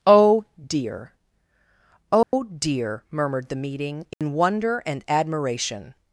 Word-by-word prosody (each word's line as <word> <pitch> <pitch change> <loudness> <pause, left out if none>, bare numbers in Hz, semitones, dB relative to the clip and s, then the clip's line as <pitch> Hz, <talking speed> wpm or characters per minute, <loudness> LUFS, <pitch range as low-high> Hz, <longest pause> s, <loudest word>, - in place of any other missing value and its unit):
"Oh 210 +1 +9 0.2
dear! 140 -8 -4 1.0
oh 235 +5 +4
dear!" 140 - -3
murmured 140 -4 -3
the 140 - -5
meeting, 145 +3 -6
in 150 -2 -5
wonder 215 +8 +1
and 140 -4 -5
admiration. 145 -7 -1
150 Hz, 110 wpm, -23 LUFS, 135-205 Hz, 1.0 s, Oh